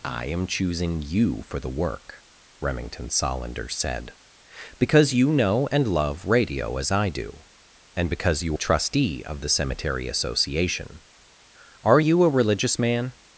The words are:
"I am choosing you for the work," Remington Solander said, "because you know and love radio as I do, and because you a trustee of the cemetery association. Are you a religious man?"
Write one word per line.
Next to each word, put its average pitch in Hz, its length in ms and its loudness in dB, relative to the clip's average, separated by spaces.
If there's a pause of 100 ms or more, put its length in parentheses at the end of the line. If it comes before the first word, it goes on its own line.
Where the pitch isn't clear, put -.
"I 62 220 -6
am 85 220 -2
choosing 85 540 -2
you 76 420 0
for - 160 -8
the 67 100 -6
work," 67 540 -6 (360)
Remington 62 500 -6
Solander 60 600 -4
said, 60 440 -6 (680)
"because 151 340 4
you 127 180 4
know 123 400 2
and 139 160 2
love 78 380 0
radio 69 520 0
as 67 140 -2
I 101 180 0
do, 65 340 -8 (520)
and 87 140 0
because 80 340 0
you 78 140 -2
a 76 60 -2
trustee 82 680 0
of 73 160 -8
the - 80 -6
cemetery 67 600 -2
association. 71 920 -2 (840)
Are 123 180 8
you 160 240 4
a 170 60 6
religious 120 500 2
man?" 120 340 0 (240)